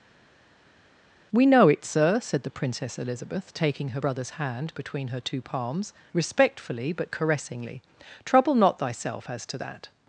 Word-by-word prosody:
"We 250 +4 +7
know 255 - +9
it, 145 - +3
sir," 160 +8 +3
said 150 - -3
the 135 - -7
Princess 125 -4 -6
Elizabeth, 125 +10 -7
taking 145 -3 -2
her 140 - -6
'brother's' 135 -2 -4
hand 150 +2 -5
between 140 -1 -7
her 125 +1 -6
two 135 +1 -5
palms, 135 - -5 0.2
respectfully 170 - +1
but 180 - -6
caressingly; 130 -6 -3 0.4
"trouble 260 +4 +5
not 200 -7 +5
thyself 120 -4 -6
as - - -8
to - - -7
that. - - -11
145 Hz, 150 wpm, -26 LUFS, 130-180 Hz, 0.4 s, know